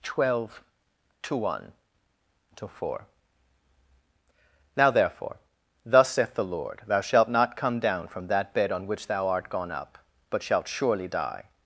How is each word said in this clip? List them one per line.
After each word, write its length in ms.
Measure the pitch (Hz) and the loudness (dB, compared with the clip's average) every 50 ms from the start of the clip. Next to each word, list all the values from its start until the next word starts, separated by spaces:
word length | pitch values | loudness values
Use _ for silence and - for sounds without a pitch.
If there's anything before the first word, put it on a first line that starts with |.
| - | -10
Twelve 600 | - - - 139 131 123 117 117 104 - - _ _ _ _ _ _ _ _ _ _ _ _ - | -6 0 0 2 2 2 0 -2 -6 -12 -20 _ _ _ _ _ _ _ _ _ _ _ _ -6
to 120 | - 147 | -4 -2
one 380 | 123 107 92 73 50 - - - _ _ _ _ _ _ _ _ _ _ _ _ _ _ _ _ | -2 0 -2 -4 -4 -8 -16 -20 _ _ _ _ _ _ _ _ _ _ _ _ _ _ _ _
to 120 | - 107 | -14 -14
four 380 | 98 - - - 78 60 - - _ _ _ _ _ _ _ _ _ _ _ _ _ _ _ _ _ _ _ _ _ _ _ _ _ _ _ _ _ _ _ _ _ _ | -14 -10 -8 -6 -6 -6 -8 -10 _ _ _ _ _ _ _ _ _ _ _ _ _ _ _ _ _ _ _ _ _ _ _ _ _ _ _ _ _ _ _ _ _ _
Now 140 | 135 139 139 | 4 4 6
therefore 480 | 123 113 95 87 - - - - - - _ _ _ _ _ _ _ _ _ | 6 4 4 4 0 -8 -12 -12 -12 -16 _ _ _ _ _ _ _ _ _
thus 240 | 113 120 131 131 - | 6 8 8 8 8
saith 240 | - - 117 - - | 2 -2 -2 -2 -2
the 100 | - 101 | -4 -4
LORD, 380 | 92 90 82 67 52 - - - | -4 -4 -6 -6 -8 -12 -14 -2
Thou 140 | 107 104 101 | 0 0 0
shalt 280 | 98 - - 117 110 110 | 0 4 4 4 4 4
not 280 | 120 120 120 120 - | 4 2 2 2 0
come 220 | - 147 127 120 117 | -4 -4 -2 -2 0
down 280 | 113 107 95 87 82 | -2 -2 -2 -2 -6
from 180 | - - 95 92 | -10 -10 -12 -4
that 240 | 90 104 98 98 - | -2 -2 -2 -2 -2
bed 200 | _ 117 101 95 | _ -2 0 0
on 160 | 98 92 95 | -2 -6 -4
which 180 | 98 107 101 - | -6 -6 -8 -4
thou 220 | - 104 98 95 | -6 -4 -2 0
art 220 | 95 92 92 87 - | 0 -2 -2 -4 -4
gone 220 | - 92 90 87 | -6 -6 -6 -6
up, 280 | 82 71 71 _ _ - _ _ _ _ _ _ | -8 -10 -10 _ _ -20 _ _ _ _ _ _
but 100 | - 104 | -6 -6
shalt 260 | - - 110 90 - | -2 0 0 0 0
surely 400 | - - - 139 123 107 95 92 | -4 -6 -2 0 0 0 0 -2
die. 380 | 90 - 85 76 60 50 50 - _ _ _ _ | -6 -4 -4 -4 -6 -8 -12 -16 _ _ _ _